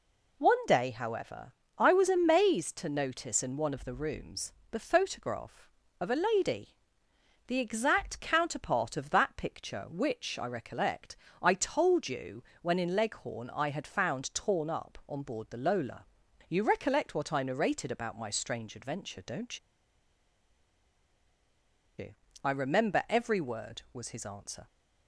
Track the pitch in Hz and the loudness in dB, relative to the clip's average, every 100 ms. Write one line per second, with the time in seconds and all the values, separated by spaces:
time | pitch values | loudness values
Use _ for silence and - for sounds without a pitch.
0 | _ _ _ _ 320 480 466 143 127 117 | _ _ _ _ 6 6 6 4 4 -2
1 | 117 113 - 107 113 _ _ - 254 370 | -4 -4 -8 -14 -14 _ _ 4 6 8
2 | 370 370 330 330 415 233 - - 160 147 | 6 6 6 6 6 4 -2 -6 -2 0
3 | 139 123 123 - 127 139 151 135 - 127 | -2 -4 -4 -2 -2 -2 -2 -2 -6 -4
4 | 151 104 - 104 - _ _ 226 - 339 | -4 -6 -10 -10 -10 _ _ -10 4 4
5 | 381 - - 104 - - - _ _ _ | 4 -2 -4 -4 -8 -18 -20 _ _ _
6 | 180 269 403 427 339 101 - _ _ _ | -2 0 2 2 2 -2 -8 _ _ _
7 | _ _ _ _ - 254 233 220 269 381 | _ _ _ _ -4 -2 -2 0 2 2
8 | - - - 330 339 262 - 127 120 156 | -2 -10 0 2 2 -4 0 0 0 -4
9 | 139 190 - - - - - 107 104 165 | 2 2 2 -2 -8 -8 -10 -8 -8 -2
10 | 285 - - - 123 120 - 123 185 82 | -2 -2 -8 -6 -6 -6 -8 -2 -2 -2
11 | - - - - 175 190 - - 359 359 | -12 -20 -20 0 2 2 0 4 4 4
12 | - 123 - 107 - - 170 175 175 190 | 0 -8 -8 -12 -18 -8 0 0 2 2
13 | 220 - 120 113 123 - 147 147 - - | 0 -2 -10 -10 -8 -4 -2 -4 -4 -2
14 | 180 131 139 - - 185 156 147 - - | 0 -2 -4 -4 0 0 0 -4 -6 -18
15 | - 143 143 110 110 117 147 196 123 104 | -10 -8 -6 -8 -8 -2 0 2 -2 -8
16 | - _ _ _ - 175 226 427 - 277 | -20 _ _ _ -4 0 2 2 2 0
17 | - 156 147 151 131 127 202 294 131 110 | 0 -4 0 0 0 0 0 0 -6 -6
18 | 113 110 110 - - 120 107 110 131 175 | -6 -6 -6 -6 -4 -6 -6 -12 -8 -8
19 | - - - 139 240 - _ _ _ _ | -8 -14 -8 -8 -8 -12 _ _ _ _
20 | _ _ _ _ _ _ _ _ _ _ | _ _ _ _ _ _ _ _ _ _
21 | _ _ _ _ _ _ _ _ _ - | _ _ _ _ _ _ _ _ _ -14
22 | 98 - _ - 139 139 135 185 226 160 | -14 -14 _ -6 -4 -2 2 2 4 0
23 | - 233 233 208 131 113 110 113 - 127 | 0 -2 0 -2 -2 -6 -8 -14 -14 -12
24 | 117 117 107 101 - - - _ _ _ | -10 -10 -10 -10 -12 -16 -16 _ _ _